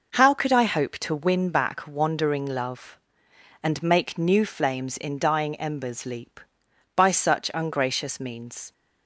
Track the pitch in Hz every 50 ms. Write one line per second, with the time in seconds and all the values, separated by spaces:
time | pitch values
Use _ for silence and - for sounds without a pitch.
0 | _ _ - - 262 277 277 - - 262 262 247 233 202 - 160 139 - - -
1 | - - 160 147 147 185 185 185 185 180 156 147 127 - - - - 156 143 143
2 | 151 156 160 151 156 147 147 143 139 139 135 127 123 127 127 - - - - _
3 | _ _ _ _ _ _ _ - - - - _ - 160 151 - 170 170 175 180
4 | 170 - - - 165 175 190 208 220 196 - - 151 135 131 131 131 131 - -
5 | - 151 143 135 151 156 156 156 151 151 151 - 156 156 151 143 131 123 120 -
6 | - 123 123 117 117 _ _ - - _ _ _ _ _ _ _ _ _ _ -
7 | 185 190 180 - - 170 151 - - - - 160 160 160 - 143 131 131 - -
8 | - 135 - - 135 127 117 117 117 120 - - - - _ _ _ _ _ _
9 | _